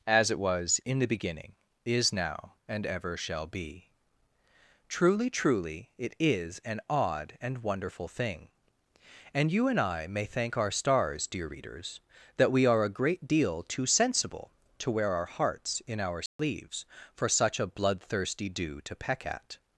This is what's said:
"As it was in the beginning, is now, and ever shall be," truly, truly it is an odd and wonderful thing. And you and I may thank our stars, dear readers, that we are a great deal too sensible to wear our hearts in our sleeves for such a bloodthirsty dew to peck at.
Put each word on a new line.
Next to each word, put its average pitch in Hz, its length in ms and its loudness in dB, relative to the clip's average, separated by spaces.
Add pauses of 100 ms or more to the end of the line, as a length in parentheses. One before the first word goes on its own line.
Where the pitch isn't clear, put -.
"As 110 240 6
it 85 80 0
was 90 440 2
in 131 140 -2
the 131 80 4
beginning, 98 480 -4 (320)
is 120 260 2
now, 87 440 -4 (120)
and 107 200 -4
ever 87 280 -4
shall 80 300 -6
be," 87 460 -10 (960)
truly, 208 420 4
truly 92 680 0
it - 220 -6
is 95 480 0
an 110 140 -4 (100)
odd 85 500 -2
and 127 200 -8
wonderful 98 480 -4
thing. 92 420 -6 (840)
And 151 200 2
you 226 160 2
and 240 120 2
I 85 280 0
may 104 180 -2
thank 120 320 -2
our 104 140 2
stars, 95 560 2
dear 85 220 -6
readers, 71 520 -12 (380)
that 127 160 6
we 131 120 6
are 113 200 6
a 101 140 -4
great 143 280 0
deal 101 360 2
too - 240 -4
sensible - 640 0 (260)
to - 120 0
wear 107 200 2
our 87 160 0
hearts - 580 -4
in 110 140 -4
our 87 220 -2
sleeves - 640 -6 (280)
for - 140 -2
such - 320 2
a 110 80 0
bloodthirsty 98 800 -2
dew 82 340 -4
to - 120 -10
peck - 320 -6
at. - 300 -8 (220)